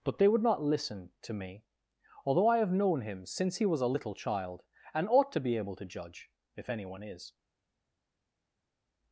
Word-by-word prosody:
But - - -3
they 200 - +7
would 220 +2 +4
not 225 -10 +3
listen 145 -12 -2
to 115 - -8
me, 95 0 -9 0.6
although 170 +10 +4
I 235 0 +6
have 220 -5 +2
known 185 -6 +2
him 100 -4 -9
since 180 - -2
he 210 - +2
was 160 -7 0
a 125 +2 +1
little 110 -8 -4
child, 95 -4 -5 0.3
and 160 +6 0
ought 275 +3 +6
to - - 0
be 120 -3 0
able 100 -3 -4
to 100 - -11
judge, 85 -2 -12 0.2
if - - -13
anyone 100 -4 -6
is. 90 -4 -12
125 Hz, 185 wpm, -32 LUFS, -, 0.6 s, they